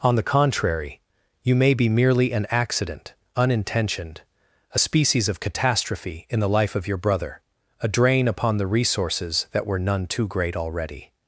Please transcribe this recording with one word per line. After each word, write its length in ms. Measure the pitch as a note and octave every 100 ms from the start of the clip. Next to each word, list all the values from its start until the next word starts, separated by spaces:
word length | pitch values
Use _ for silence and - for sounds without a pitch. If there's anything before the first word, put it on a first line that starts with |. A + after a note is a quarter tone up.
On 120 | B2+
the 80 | A#2+
contrary, 760 | - C#3 C#3+ - F#2+ D#2+ D2 - _ _ _ _
you 100 | B2
may 220 | B2+ C3+
be 120 | B2 A#2
merely 440 | A2 B2+ B2 B2+
an 160 | A2+ G2+
accident, 640 | A#2 A#2+ - F2 D2 - _ _
unintentioned, 840 | - B2+ A#2 G2+ A#2 G#2+ - E2 D#2+ _ _ _ _ _
a 60 | -
species 500 | - D#3+ C#3+ B2+ G2+
of 140 | F#2+
catastrophe 840 | G2 - C3 A2+ - G2 F#2 E2 -
in 100 | A#2
the 80 | G2+
life 300 | G#2+ G#2+ G#2+
of 100 | F#2+
your 100 | F#2+
brother, 440 | G#2+ F#2+ D#2 - _ _ _ _
a 80 | A2+
drain 400 | A2 B2+ C3 B2
upon 300 | G2+ A#2 G#2
the 80 | F#2+
resources 800 | A2+ A#2+ - E2+ - F2 D#2+ -
that 160 | G#2+ G#2
were 100 | F#2+
none 300 | F#2 G2 F2+
too 180 | -
great 300 | G#2 F#2+ F2
already. 560 | F2 E2 E2 D#2+ C2+ - _